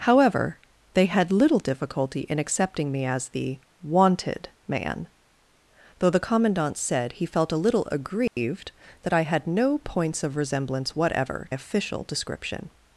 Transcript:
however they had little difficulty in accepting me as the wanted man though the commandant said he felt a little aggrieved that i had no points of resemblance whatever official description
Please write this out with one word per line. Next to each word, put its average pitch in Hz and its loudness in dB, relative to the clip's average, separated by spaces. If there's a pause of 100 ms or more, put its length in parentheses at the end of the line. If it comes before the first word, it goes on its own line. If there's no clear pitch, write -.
however 240 4 (380)
they 185 6
had 180 2
little 254 6
difficulty 139 -2
in 151 -2
accepting 151 -2
me 135 -2
as 127 -4
the 131 -6 (240)
wanted 180 2 (180)
man - -6 (920)
though 180 4
the 180 2
commandant 202 0
said 123 -2
he 170 -4
felt 160 0
a 160 -2
little 190 0
aggrieved 151 -4 (320)
that 180 -2
i 165 4
had 156 -2
no 247 0
points 165 -4
of 143 -4
resemblance 135 -4
whatever - -2
official - -4
description - -8 (280)